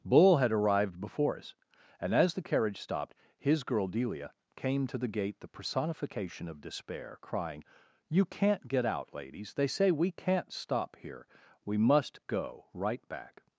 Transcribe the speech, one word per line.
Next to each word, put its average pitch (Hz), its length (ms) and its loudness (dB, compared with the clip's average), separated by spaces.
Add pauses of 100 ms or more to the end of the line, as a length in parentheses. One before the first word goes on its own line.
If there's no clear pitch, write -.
Bull 156 340 8
had 127 140 4
arrived 104 480 2
before 104 380 -2
us; - 180 -18 (440)
and 92 160 -2
as 170 180 2
the 190 80 -4
carriage 113 380 0
stopped, - 360 -6 (220)
his 127 260 0
girl 107 240 0
Delia 90 440 -4 (240)
came 135 320 -2
to 123 120 -6
the 120 100 -2
gate 101 320 -2
the - 80 -14
personification 107 1000 -6
of 76 140 -10
despair, 73 600 -10
crying, 80 420 -6 (440)
"You 175 180 4
can't 202 420 -2
get 123 180 0
out, 78 280 -4
ladies. 71 400 -10
They 139 140 0
say 196 240 2
we 165 200 0
can't - 400 -2
stop - 440 -4
here; 64 320 -14 (360)
we 104 140 -2
must 131 500 2
go 69 460 -4
right 104 340 -4
back." 60 340 -12 (160)